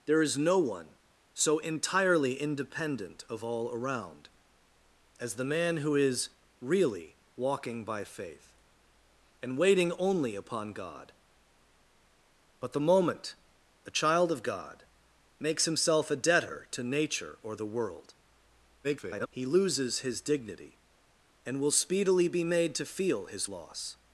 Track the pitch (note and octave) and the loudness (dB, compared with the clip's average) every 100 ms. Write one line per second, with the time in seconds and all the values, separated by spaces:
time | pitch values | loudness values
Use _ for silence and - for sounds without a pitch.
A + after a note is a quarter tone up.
0 | - D#3+ D3+ B2+ D#3 F#3+ C#3 F2+ D#2 - | 4 4 4 2 4 4 2 -2 -12 -20
1 | _ _ _ - - D#3 E3 D#3 - F#3 | _ _ _ 0 2 2 0 -4 0 2
2 | F#3 E3+ C3 C3+ D3 C#3+ C3+ C#3+ D#3 B2+ | 6 4 4 0 -2 -2 -4 -4 -4 -4
3 | F2+ D#2+ - A2+ A2+ A#2 A#2 A#2 C3 B2+ | -6 -12 -12 -8 -4 -4 -4 -4 -4 -4
4 | F2+ D2 - _ _ _ _ _ _ _ | -6 -16 -20 _ _ _ _ _ _ _
5 | _ _ A#2+ G#2+ C3 D#3+ E3+ E3 D3 C#3+ | _ _ -8 -6 -2 0 0 0 0 4
6 | C#3 B2 - _ _ _ B2 F#3+ D#3+ F#2+ | 4 2 -4 _ _ _ 0 2 2 0
7 | D#2 _ _ - C3 C#3 B2+ A#2 G#2+ G#2+ | -12 _ _ -4 -2 -2 -4 -8 -6 -6
8 | F#2+ - F2+ C#2+ - _ _ _ _ _ | -8 -10 -12 -12 -20 _ _ _ _ _
9 | _ _ _ _ B2+ C3 F#3 F#3 F3 - | _ _ _ _ -6 2 4 6 4 2
10 | F#3 F#3+ B2+ G2+ - A#2 G#2+ G#2 F2+ C#2+ | 0 2 0 -4 -6 -6 -6 -8 -10 -12
11 | C#2 _ _ _ _ _ _ _ _ _ | -18 _ _ _ _ _ _ _ _ _
12 | _ _ _ _ _ _ B2+ D3 D3+ F#3+ | _ _ _ _ _ _ -6 0 4 6
13 | E3 A2 - - _ _ _ _ - - | 4 -2 -10 -16 _ _ _ _ -6 0
14 | D#3 E3+ F3 C#3+ A2+ G2 D2 - - _ | 2 4 2 0 -2 -6 -10 -16 -20 _
15 | _ _ _ _ D3 D#3 - D#3 - D#3 | _ _ _ _ -4 0 0 2 2 2
16 | D3 C#3+ D#3 E3+ - - - - B2 C#3+ | 2 0 4 4 2 -10 -10 -6 -2 0
17 | D3+ - D#2 D2 F2+ G#2+ G#2+ A#2 G#2+ D#2 | 0 -2 -8 -12 -10 -6 -4 -2 -4 -6
18 | - - _ _ _ _ _ _ C#3+ C#3+ | -18 -20 _ _ _ _ _ _ -4 -4
19 | G2 G2+ - B2+ B2+ F3 F#3+ C3+ B2+ - | -6 -6 -8 -6 2 4 4 0 -2 -2
20 | C3 A2 - D3 A2 E2 D2 _ _ _ | -4 -6 -2 -2 -2 -14 -16 _ _ _
21 | _ _ _ _ - C3+ D3 - - F#3+ | _ _ _ _ -8 -2 2 2 2 0
22 | F#3+ F#3 F3 F3 E3+ E3+ E3+ - D3 - | 4 4 4 2 2 2 2 -2 -8 -2
23 | F#3+ A2+ F2 G2 - F2+ D#2 - - - | 0 0 -4 -8 -8 -8 -12 -12 -12 -14
24 | _ | _